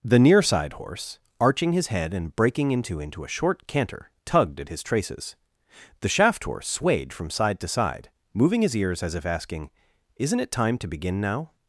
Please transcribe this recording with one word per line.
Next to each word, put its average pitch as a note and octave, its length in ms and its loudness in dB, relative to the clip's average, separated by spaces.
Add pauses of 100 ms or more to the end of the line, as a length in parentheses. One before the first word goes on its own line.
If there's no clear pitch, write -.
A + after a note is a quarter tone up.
The A#2+ 140 6
near D#3+ 240 10
side D2+ 320 0
horse, - 460 -12 (200)
arching C#3 340 2
his F3 140 0
head F2 240 -2
and E2+ 240 -4
breaking A#2+ 360 2
into A#2 280 -2
into D2+ 240 -10
a - 80 -12
short - 360 -4
canter, - 420 -4 (160)
tugged F2+ 340 2
at C#2+ 100 -10
his E2 120 -8
traces. - 540 -4 (640)
The - 100 -2
shaft G#3 360 2
horse - 220 -8
swayed G#2+ 460 -2
from E2 180 -8
side G#2 300 -2
to F2 80 -6
side, D#2+ 400 -4 (240)
moving F3+ 300 2
his E3+ 120 2
ears F#2+ 280 0
as E2+ 120 -4
if E2+ 120 -6
asking: D#2+ 440 -6 (460)
"Isn't F#3 240 0
it - 120 -6
time A#2+ 260 0
to G2 100 -8
begin F2+ 320 -4
now?" A2 300 -4 (200)